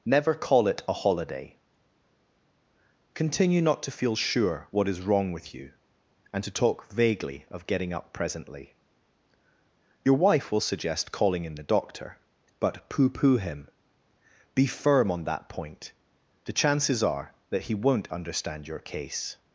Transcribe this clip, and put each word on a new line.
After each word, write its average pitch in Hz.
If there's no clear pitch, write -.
Never 147
call 127
it -
a 95
holiday. 80
Continue 175
not 160
to 135
feel 120
sure 95
what 98
is 92
wrong 98
with 82
you, 67
and 98
to 101
talk -
vaguely 98
of 90
getting 90
up -
presently. 78
Your 135
wife 160
will 107
suggest 82
calling 90
in 78
the 73
doctor, -
but -
pooh 131
pooh 131
him. 73
Be 135
firm 127
on 85
that 80
point. -
The -
chances 143
are 71
that 95
he 110
won't 110
understand 82
your 78
case. -